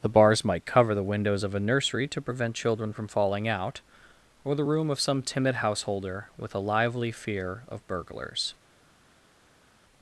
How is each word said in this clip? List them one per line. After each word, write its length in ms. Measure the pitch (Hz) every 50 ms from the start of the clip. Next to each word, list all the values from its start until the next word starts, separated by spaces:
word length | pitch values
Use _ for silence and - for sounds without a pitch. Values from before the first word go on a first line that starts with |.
The 80 | - 113
bars 340 | 110 110 107 107 110 - -
might 220 | 107 90 85 _
cover 300 | - - 123 120 110 104
the 80 | 101 95
windows 400 | 98 104 104 104 104 101 98 104
of 100 | 98 98
a 60 | 101
nursery 480 | 101 107 127 139 - - - 110 135
to 160 | 147 - 151
prevent 320 | 139 - 123 127 120 117 113
children 400 | - - 120 113 107 110 107 104
from 120 | - 107
falling 400 | 104 - 104 101 98 101 101 107 113
out, 340 | 110 92 92 120 - - _ _ - - - - - _ _ _ _ _ -
or 120 | 139 143
the 80 | 143
room 300 | 147 139 151 156 160 151
of 80 | 143 -
some 240 | - - 139 135 123
timid 320 | - - 139 131 131 123
householder 720 | - - 107 104 - - - 101 98 95 95 92 98 104 - -
with 160 | - 117 110 -
a 60 | 101
lively 500 | 98 104 107 110 117 120 117 123 117 117
fear 540 | 113 - - 113 104 98 92 92 95 117 127
of 180 | - 110 107 _
burglars. 680 | - 98 87 80 - - 57 64 - - - - - - _ _ _ _ _ _ _ _ _ _ _ _ _ _ _ _ _ _ _ _ _ _ _ _ _ _ _ _ _